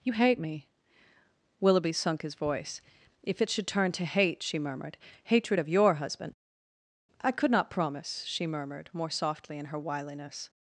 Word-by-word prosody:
"You 255 - 0
hate 245 +2 +5
me?" 155 -3 -7 0.9
Willoughby 185 -4 +5
sunk 165 -1 0
his 155 -2 -7
voice. 150 -2 -3 0.4
"If 195 +3 -3
it 225 - +3
should 220 -4 -1
turn 195 -2 +2
to 175 - -2
hate!" 180 +1 +3
she 160 - -2
murmured. 145 +2 -7 0.3
"Hatred 220 -4 +4
of 160 -3 +1
your 195 +1 +6
husband?" 140 -2 -6 0.9
"I 260 - +3
could 295 +1 +1
not 230 - +4
promise," 150 -6 -3
she 175 - -2
murmured, 145 -2 -7
more 165 -1 -4
softly 155 -1 -3
in 145 - -8
her 150 0 -7
wiliness. 145 -2 -7
165 Hz, 170 wpm, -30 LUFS, 150-195 Hz, 0.9 s, your